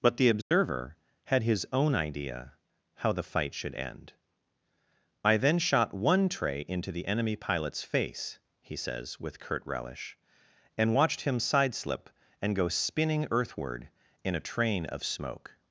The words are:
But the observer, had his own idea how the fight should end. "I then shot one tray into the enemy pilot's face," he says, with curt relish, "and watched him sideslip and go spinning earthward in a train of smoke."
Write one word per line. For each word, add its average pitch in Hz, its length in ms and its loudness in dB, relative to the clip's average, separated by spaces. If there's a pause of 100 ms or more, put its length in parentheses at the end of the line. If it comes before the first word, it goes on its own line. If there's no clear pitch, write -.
But 120 160 4
the 127 120 6
observer, 104 680 0 (280)
had 131 180 2
his 107 280 2
own 139 240 4
idea 71 580 -4 (420)
how 110 180 0
the - 100 -2
fight 73 300 -2
should - 220 -6
end. - 380 -8 (1080)
"I 110 140 6
then 143 220 4
shot 123 340 2
one 165 340 4
tray 73 400 -2
into 90 240 -2
the 85 140 -4
enemy 110 300 0
pilot's 82 480 -2
face," - 560 -4 (220)
he - 140 -10
says, 62 440 -8
with - 200 -8
curt - 240 -4
relish, 62 540 -8 (580)
"and 113 200 2
watched 151 280 2
him 131 160 0
sideslip 131 720 0 (340)
and 104 120 0
go 90 140 2
spinning 156 600 0
earthward 71 580 -4 (340)
in 90 120 0
a 78 140 -4
train 110 360 0
of - 180 -6
smoke." - 540 -8 (140)